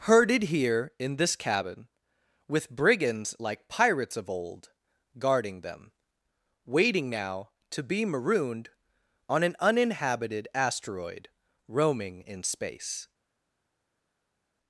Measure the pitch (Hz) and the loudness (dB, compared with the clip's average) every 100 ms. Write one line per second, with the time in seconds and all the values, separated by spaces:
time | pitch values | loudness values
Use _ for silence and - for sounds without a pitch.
0 | - 226 226 247 196 160 123 113 127 _ | 8 6 8 2 2 2 2 2 -2 _
1 | 127 139 170 - - 101 92 92 117 _ | -6 0 0 0 0 0 -2 -10 -18 _
2 | _ _ _ _ - 151 - 123 160 233 | _ _ _ _ -4 -4 -2 2 4 4
3 | 131 110 107 - 113 107 _ - 240 156 | 2 -2 -6 -6 -8 -8 _ 2 2 2
4 | 117 117 104 92 87 92 - _ _ _ | -2 -6 -6 -6 -6 -12 -20 _ _ _
5 | _ 120 131 131 104 92 85 - 107 _ | _ -2 2 2 0 -8 -12 -12 -18 _
6 | _ _ _ _ _ _ - 143 233 190 | _ _ _ _ _ _ -2 2 4 2
7 | 131 110 98 95 101 _ _ - 131 196 | -2 -4 -4 -6 -10 _ _ -10 -4 -2
8 | 220 139 135 214 131 113 113 _ _ _ | 0 -2 0 0 0 -6 -12 _ _ _
9 | _ _ - 151 175 175 190 233 240 190 | _ _ -2 0 0 2 2 4 2 0
10 | 139 120 113 107 107 131 131 - - 95 | -2 -2 -2 -6 -4 0 0 0 -8 -8
11 | 87 92 - _ _ _ - 117 156 127 | -8 -10 -18 _ _ _ -6 2 2 2
12 | 98 90 90 98 - - 95 58 - - | -6 -10 -14 -8 -6 -6 -8 -8 -12 -12
13 | - _ _ _ _ _ _ _ _ _ | -14 _ _ _ _ _ _ _ _ _
14 | _ _ _ _ _ _ | _ _ _ _ _ _